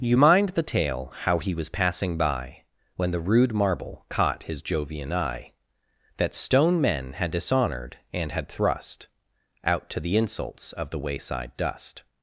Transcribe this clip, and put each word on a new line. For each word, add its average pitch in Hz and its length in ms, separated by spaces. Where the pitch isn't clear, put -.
You 120 140
mind 175 360
the 170 120
tale 67 480
how 87 160
he 87 140
was 80 140
passing 90 500
by 67 460
When 90 160
the 85 80
rude 113 340
marble 101 540
caught 78 360
his 78 180
Jovian 73 500
eye, 67 400
That - 180
stone 165 460
men 71 340
had 85 180
dishonored 85 680
and 82 180
had 78 160
thrust - 640
Out 87 240
to - 100
the 85 160
insults 104 560
of 76 200
the 78 80
wayside 67 580
dust. - 460